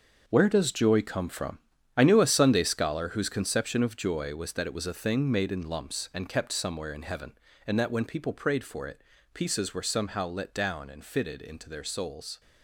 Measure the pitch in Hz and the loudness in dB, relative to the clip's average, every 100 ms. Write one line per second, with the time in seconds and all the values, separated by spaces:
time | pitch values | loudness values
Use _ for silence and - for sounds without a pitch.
0 | _ _ _ 120 202 208 156 - 113 110 | _ _ _ 4 6 4 2 2 6 6
1 | 104 98 87 - - - _ _ _ - | 2 -4 -6 -6 -8 -8 _ _ _ 4
2 | 139 214 165 - 135 101 85 - 80 78 | 8 8 6 6 6 6 2 0 0 0
3 | 85 110 98 104 95 113 - 120 120 - | -4 -2 -2 -2 0 0 0 0 0 0
4 | 95 80 71 76 85 - 82 69 85 - | -2 -2 -4 -6 -6 -4 -4 -4 -6 -4
5 | 110 117 143 107 95 95 80 80 67 - | 0 2 2 2 0 -2 -4 -6 -6 -10
6 | - 92 90 127 - - 95 82 78 73 | -8 -8 -2 -2 -2 -4 -4 -4 -6 -8
7 | 78 87 69 _ _ _ - 107 120 117 | -8 -8 -10 _ _ _ -2 0 2 -2
8 | 113 160 139 - 151 131 - - 67 - | -2 -4 -6 -4 -2 -2 -4 -10 -10 -12
9 | _ _ _ - 175 - 95 90 - 113 | _ _ _ -6 -2 -2 -2 -2 -2 -2
10 | 104 104 90 90 - - 101 80 69 76 | -2 -2 -4 -4 -6 -2 -2 -4 -10 -14
11 | - 139 87 69 - 78 - 78 - - | -4 -2 -2 -8 -12 -14 -12 -10 -8 -6
12 | 87 78 - - _ _ | -6 -8 -14 -14 _ _